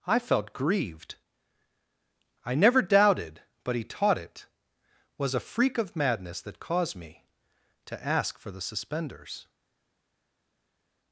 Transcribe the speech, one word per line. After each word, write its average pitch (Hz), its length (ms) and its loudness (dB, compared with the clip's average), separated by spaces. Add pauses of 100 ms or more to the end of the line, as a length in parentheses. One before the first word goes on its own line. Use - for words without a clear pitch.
I 202 120 2
felt 120 340 0
grieved; 131 640 -2 (1300)
I 123 120 -2
never 226 260 6
doubted 180 600 4 (220)
but 123 120 0
he 120 80 -2
taught 202 340 0
it - 300 -14 (720)
was 131 160 0
a 123 40 2
freak 254 380 0
of 208 180 -4
madness 107 460 -2
that - 180 -12
caused 175 360 -4
me 82 320 -14 (580)
to - 200 -12
ask 143 340 -2
for - 100 -10
the 95 120 -10
suspenders. 110 880 -8 (1600)